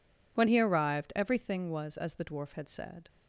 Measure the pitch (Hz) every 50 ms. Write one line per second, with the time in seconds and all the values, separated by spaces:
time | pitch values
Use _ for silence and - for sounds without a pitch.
0 | _ _ _ _ _ _ _ 226 226 226 233 233 226 208 180 160 151 147 147 147
1 | - - - 202 202 196 254 240 - - 196 185 180 170 160 156 151 151 - -
2 | - 160 - - 170 - 151 143 143 143 - 156 143 - - - - - - 170
3 | 165 - _ _ _